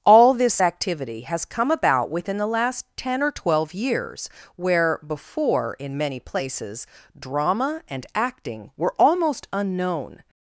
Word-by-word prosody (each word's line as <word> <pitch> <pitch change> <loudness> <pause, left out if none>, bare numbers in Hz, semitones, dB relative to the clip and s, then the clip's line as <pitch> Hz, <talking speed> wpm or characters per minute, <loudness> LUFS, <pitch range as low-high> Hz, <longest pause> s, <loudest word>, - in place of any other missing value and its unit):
All 230 +5 +10
this 245 -6 +3
activity 170 - -1
has 165 +6 -4
come 235 +6 -1
about 130 - +3
within 175 +5 -4
the 210 0 -1
last 240 +3 -1
ten 255 +1 -3
or 295 0 +1
twelve 155 -1 0
years, 460 - -3 0.3
where, 175 -3 +2
before, 155 - -2
in 140 0 -9
many 140 -4 -3
places, 125 -4 -6 0.3
drama 185 - -1
and 135 -2 -8
acting 170 - -4
were 175 +4 -1
almost 320 -3 +3
unknown. 180 -6 -3
180 Hz, 140 wpm, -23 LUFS, 145-245 Hz, 0.3 s, All